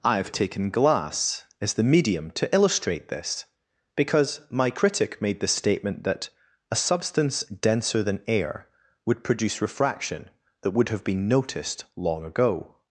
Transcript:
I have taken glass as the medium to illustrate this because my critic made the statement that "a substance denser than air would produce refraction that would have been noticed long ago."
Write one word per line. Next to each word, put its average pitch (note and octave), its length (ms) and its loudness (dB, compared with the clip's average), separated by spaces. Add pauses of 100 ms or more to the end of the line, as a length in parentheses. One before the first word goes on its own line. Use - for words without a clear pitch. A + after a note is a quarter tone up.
I A2+ 140 2
have G2 140 -2
taken G2 400 -2
glass A#2 720 0 (140)
as - 160 -4
the A2 80 2
medium A2+ 480 2
to - 220 -2
illustrate - 560 2
this - 360 -8 (500)
because D3 540 2
my B2+ 220 0
critic - 500 0
made G2+ 200 -2
the F#2+ 60 0
statement - 580 0
that - 240 -2 (420)
"a A#2+ 40 -2
substance D#3 680 -2
denser A2 580 0
than G2 240 -2
air G#2 420 -2 (380)
would A#2 180 0
produce A2 380 0
refraction - 720 -4 (300)
that G2 100 0
would A2+ 180 2
have G#2+ 140 -4
been G2 240 0
noticed B2 580 -2 (100)
long E2 300 -4
ago." F#2 520 -2 (140)